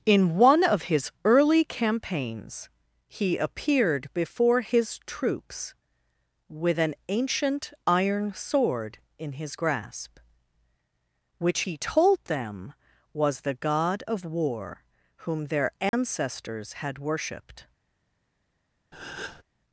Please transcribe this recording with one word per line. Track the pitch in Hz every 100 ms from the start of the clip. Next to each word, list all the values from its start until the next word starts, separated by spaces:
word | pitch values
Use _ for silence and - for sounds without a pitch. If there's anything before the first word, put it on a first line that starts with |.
In | - 202 180
one | 165 247 311
of | 370 180
his | - 156 - _
early | 214 254 294 320
campaigns | 311 - 226 226 - 165 123 110 113 - - _ _ _ _
he | - 190 170
appeared | 151 - - 277 196 139 -
before | 175 170 - 240 247
his | 214 240 226 -
troops | - - 262 135 _ - - - _ _ _ _ _ _ _
with | 156 170 160
an | 160 - -
ancient | 208 262 - 277 285 - -
iron | - 180 196 202 208
sword | 196 - 277 220 123 110 - _ _
in | 151
his | 135 151
grasp, | - 165 131 104 - - - _ _ _ _ _ _ _ _ _ _ _ _
which | 170 -
he | - 156
told | - 320 370 392
them | - 147 113 101 95 - _ _ _
was | 151 147 135
the | 143
god | 127 156 151 170 202 -
of | 220
war | 175 165 151 113 92 82 _ _ _ _
whom | - 160 147
their | 151 135 _
ancestors | 196 233 254 - 135 - - 113 104
had | - 143 135
worshipped. | 143 156 - - _ - - _ _ _ _ _ _ _ _ _ _ _ _ - - - - - _ _ _